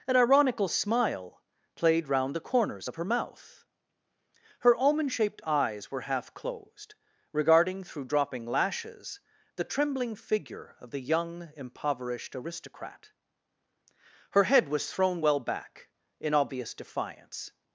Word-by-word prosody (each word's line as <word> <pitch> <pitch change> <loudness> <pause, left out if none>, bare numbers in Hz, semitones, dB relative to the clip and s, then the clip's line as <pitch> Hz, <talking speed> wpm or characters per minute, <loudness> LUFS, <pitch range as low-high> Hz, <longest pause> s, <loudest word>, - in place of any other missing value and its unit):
An 260 - +2
ironical 250 -4 +6
smile 205 - 0 0.3
played 165 -2 +3
round 135 +1 +1
the - - -1
corners 200 - 0
of - - -8
her 165 - -3
mouth, 235 +6 -4 0.9
her 240 -1 +7
almond 285 +2 +2
shaped 215 -3 0
eyes 110 -10 0
were 135 -2 -4
half 135 -2 -3
closed, 435 -3 -9 0.4
regarding 165 +5 +4
through 145 -6 -8
dropping 135 -4 -1
lashes 405 - -2 0.4
the - - -2
trembling 265 -5 -1
figure 210 - -5
of 125 - -16
the 140 - -4
young 170 +4 -2
impoverished 125 -2 -5
aristocrat. 165 +7 -10 1.2
Her 200 0 +7
head 245 - +5
was 150 +1 -2
thrown 185 -3 +1
well 150 -2 +3
back, 125 - -7 0.3
in 150 -1 -1
obvious 135 -5 0
defiance - - -8
165 Hz, 130 wpm, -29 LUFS, -, 1.2 s, her